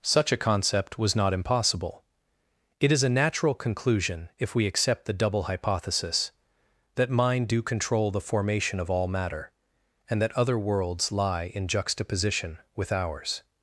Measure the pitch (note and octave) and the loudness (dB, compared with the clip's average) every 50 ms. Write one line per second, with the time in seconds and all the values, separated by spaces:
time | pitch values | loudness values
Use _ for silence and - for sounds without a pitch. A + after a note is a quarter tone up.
0 | - - - D3+ D3+ - - - - A2+ G#2+ G2+ F#2+ - - G2+ F#2+ - - - | -2 4 2 4 4 4 0 2 2 2 2 2 2 2 0 0 0 -2 -4 0
1 | A2 G2+ - A2 G2+ G2 F#2+ F#2 F2+ - B2+ A#2+ G#2+ - - F2+ F2 E2 - - | 0 2 2 4 2 2 2 0 0 0 0 0 2 0 -2 -2 -4 -6 -8 -10
2 | _ _ _ _ _ _ _ _ _ _ _ _ _ _ _ _ - C#3 D3+ C3 | _ _ _ _ _ _ _ _ _ _ _ _ _ _ _ _ 2 4 4 4
3 | C3+ C3 B2 C3 C#3+ E3 - - - D#3 C3 - - A#2+ G2+ - - B2+ A2+ G2+ | 4 2 4 4 2 2 2 2 0 0 0 0 -2 -2 -2 0 2 2 2 2
4 | F2 - F2 E2 E2+ - _ _ A#2+ - - A#2+ A2 G2 - - - C3 A#2 - | 2 -2 -4 -6 -10 -14 _ _ -6 -2 0 2 0 2 0 0 0 0 0 -2
5 | _ - G2+ F#2 A2 G#2+ G2 G#2 F2 F#2+ F#2+ F2+ - A2 G2 F2 - - F2+ - | _ -6 0 0 0 2 2 0 -2 -2 -4 -2 0 -2 -2 0 -2 -4 -4 -4
6 | - E2+ E2 - - - _ _ _ _ _ _ _ _ _ _ _ _ _ - | -4 -2 -2 -4 -4 -4 _ _ _ _ _ _ _ _ _ _ _ _ _ -2
7 | B2+ B2 B2+ A#2+ B2 B2 B2+ B2+ B2 G#2 A#2+ A#2 A2 - B2 G#2+ - - B2 A2 | 0 2 2 2 2 2 2 0 0 2 0 0 0 0 -4 -4 -2 0 0 2
8 | G#2+ G#2 G2 G2+ - - - G#2 G2+ G#2 G#2+ G#2 - - - F#2 F2 F#2 F#2 F2+ | 2 0 0 -2 -4 0 -2 0 0 2 0 0 -2 -2 -2 -4 -2 0 0 0
9 | F#2 F2+ F#2 F#2+ F#2 F2 D#2+ D#2 D2+ - _ _ _ _ _ _ _ _ _ _ | 0 0 -2 -2 -2 -4 -6 -8 -10 -14 _ _ _ _ _ _ _ _ _ _
10 | _ - A#2 G#2 G#2+ A2+ - B2+ B2 B2+ B2 A2+ G2+ G#2 G2+ G2 F#2 F2 F2+ F2 | _ -4 0 0 0 0 2 0 2 2 2 0 0 0 0 0 0 -2 -2 -4
11 | - - G#2 G2+ G2 F#2+ F2+ E2+ F2 - - G2+ F#2+ F2 - G#2 F#2 - - - | -4 -2 0 0 2 2 0 -2 -4 -4 -4 -4 -4 -2 -2 -2 -2 -2 -4 -6
12 | G#2 - G#2 F2+ F#2+ G#2 F#2 - - E2+ D#2+ - _ _ _ - G2 - G#2 F#2 | -4 -4 -2 0 0 0 -2 -2 -6 -8 -12 -14 _ _ _ -8 -4 -2 -2 -2
13 | F#2 E2+ D2+ C#2 - - - - _ _ _ _ | -2 -4 -6 -8 -8 -8 -10 -10 _ _ _ _